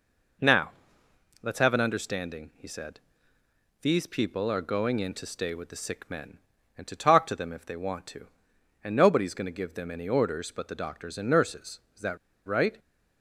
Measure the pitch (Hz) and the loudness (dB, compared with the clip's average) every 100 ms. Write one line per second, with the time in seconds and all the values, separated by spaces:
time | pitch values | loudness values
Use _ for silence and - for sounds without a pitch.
0 | _ _ _ _ 139 117 76 - _ _ | _ _ _ _ 6 6 4 -12 _ _
1 | _ _ _ _ 117 - 131 120 117 107 | _ _ _ _ -8 4 4 6 2 0
2 | - 98 90 82 78 _ - - 78 - | -4 -4 -4 -8 -12 _ -12 -10 -10 -12
3 | _ _ _ _ _ _ _ _ 143 170 | _ _ _ _ _ _ _ _ 0 0
4 | - - 104 95 107 101 82 101 113 123 | 0 -2 0 0 0 -2 0 0 0 0
5 | 92 90 - - 90 85 85 85 - 90 | -2 -6 -12 -4 -4 -4 -10 -10 -8 -8
6 | - 85 69 - _ _ _ - 92 95 | -8 -10 -10 -18 _ _ _ -18 -14 0
7 | 147 160 - 101 85 82 - 85 95 90 | 6 6 4 -6 -4 -8 -10 -6 -6 -6
8 | - - - _ _ _ _ _ 104 110 | -10 -16 -16 _ _ _ _ _ -4 6
9 | 190 143 92 - 95 87 90 85 85 85 | 6 6 0 -4 -6 -4 -6 -6 -8 -6
10 | 85 135 101 80 87 - - 87 80 - | 0 2 2 -2 -6 -10 -10 -6 -8 -8
11 | 87 90 104 160 123 73 - - _ _ | -10 -6 2 4 2 -4 -16 -18 _ _
12 | 98 87 _ _ 98 107 196 - _ _ | -6 -6 _ _ -4 0 0 -2 _ _
13 | _ _ | _ _